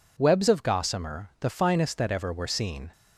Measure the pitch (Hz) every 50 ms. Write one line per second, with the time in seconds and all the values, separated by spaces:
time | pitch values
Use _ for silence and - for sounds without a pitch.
0 | _ _ _ - 135 147 175 190 196 233 214 156 - 120 98 92 90 - - 98
1 | 85 78 76 80 98 - _ _ - 123 - - 180 180 180 170 160 - - -
2 | 123 107 98 92 98 90 85 87 87 87 - - 113 92 78 69 67 85 - _
3 | _ _ _